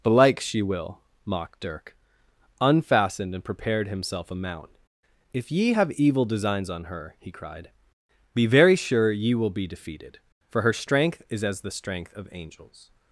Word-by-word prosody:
Belike 125 +3 +7
she 110 -2 -2
will," 95 -2 -6 0.2
mocked - - -7
Dirk. - - -11 0.6
unfastened 105 - +2
and 90 - -10
prepared 110 -2 -3
himself 95 -3 -7
a - - -7
mount. 90 -4 -9 0.6
"If 125 0 -7
ye 215 +9 +2
have 210 -5 +3
evil 145 -3 +3
designs 100 -4 -3
on 85 -1 -9
her," 85 -3 -13
he - - -16
cried," - - -15 0.6
be 120 -1 +3
very 160 +11 +8
sure 115 -10 +2
ye 110 +3 0
will 115 -2 0
be 95 0 -5
defeated, 80 -2 -15 0.3
for - - -1
her - - +4
strength 150 +4 0
is 110 -3 -6
as 100 -3 -3
the 100 -2 -9
strength 95 -2 -8
of 100 -2 -13
angels." 85 -3 -18
105 Hz, 165 wpm, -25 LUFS, 95-125 Hz, 0.6 s, very